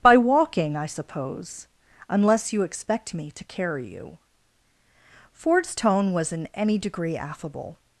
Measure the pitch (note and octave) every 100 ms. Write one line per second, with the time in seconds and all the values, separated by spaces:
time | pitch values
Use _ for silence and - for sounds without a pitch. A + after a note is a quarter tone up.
0 | B3 B3 A#3+ C#4+ D#4 - D#3 D3 D3+ -
1 | - - C3+ - F3 - - _ _ _
2 | - G3+ G3+ A3 - G#3+ F3 - - A3+
3 | - E3 D3+ - - - F3+ D3 A2+ F2+
4 | - - _ _ _ _ _ _ _ _
5 | _ - - _ D#4+ F4+ E4+ - A3 G3
6 | G3 F3 D#3+ E3 D#3+ - G#3+ G#3+ G3+ -
7 | E3 D#3+ D3 D3+ D#3 C3+ G#2+ D#3+ _ _